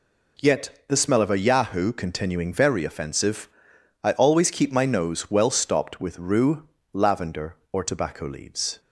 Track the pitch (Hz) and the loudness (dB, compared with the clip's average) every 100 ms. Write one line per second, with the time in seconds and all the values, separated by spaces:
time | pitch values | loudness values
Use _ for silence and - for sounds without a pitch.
0 | _ _ _ - 143 131 - _ - 139 | _ _ _ 0 2 2 -2 _ -4 -2
1 | - 123 101 98 104 131 117 92 98 - | 2 2 4 2 2 2 0 -2 -2 -2
2 | 92 - 98 87 85 92 143 110 73 - | -6 -4 -4 -2 -4 2 2 2 -4 -8
3 | 78 - 101 107 - _ _ _ _ _ | -6 -2 -2 -2 -12 _ _ _ _ _
4 | 107 - 135 160 180 - 143 127 131 110 | -2 4 4 4 0 0 0 2 2 0
5 | 85 82 - 104 117 - - 80 - - | 0 -4 0 2 2 0 0 -2 -2 -8
6 | 90 87 90 107 131 156 - _ _ 95 | -10 -8 -2 2 2 0 -8 _ _ 0
7 | 101 98 85 78 78 - _ 95 90 85 | 2 2 -4 -6 -10 -12 _ -6 -4 -4
8 | 82 - 76 67 - - - - _ | -6 -6 -10 -10 -12 -8 -8 -8 _